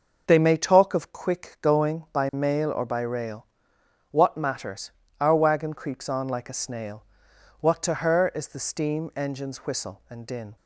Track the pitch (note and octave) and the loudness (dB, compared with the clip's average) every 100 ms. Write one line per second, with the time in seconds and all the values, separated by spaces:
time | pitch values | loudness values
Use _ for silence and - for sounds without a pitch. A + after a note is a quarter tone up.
0 | _ _ - E3 D#3+ D#3+ - F#3+ F#3+ F3 | _ _ 4 6 6 2 6 6 6 0
1 | - - - F3 - - D3+ D3+ D3+ D#3+ | -4 -6 -4 -4 -8 -2 2 4 2 -2
2 | D#3+ C#3+ C3+ C#3 C#3+ D3 D3+ - A#2+ A#2+ | -4 -2 -2 0 0 0 -2 -2 -4 -4
3 | A#2+ A#2+ A2+ G#2+ _ _ _ _ _ _ | -4 -4 -6 -10 _ _ _ _ _ _
4 | _ D3 F3+ - D3 B2 A2 G2 - _ | _ 2 2 2 -4 -4 -10 -10 -16 _
5 | _ _ D3 D#3+ D#3 D3+ D#3 D#3 D3 C3 | _ _ 2 4 4 2 -4 -8 -8 -8
6 | - C3 C3 B2 - B2+ - A#2+ G#2+ G#2+ | -6 -6 -4 -6 -8 -10 -8 -8 -10 -12
7 | _ _ _ _ _ _ D#3 E3 - D3+ | _ _ _ _ _ _ 0 0 -4 -2
8 | E3 E3 F#3 D3 - C3+ - - D3+ D3+ | 0 2 0 -4 -10 -10 -8 -4 -4 -4
9 | D#3+ - C#3+ C#3 C#3 B2+ - C3 G2+ G2 | -6 -6 -6 -6 -10 -8 -8 -8 -8 -14
10 | _ A#2 A2+ A#2+ G#2+ G#2+ | _ -16 -10 -10 -10 -16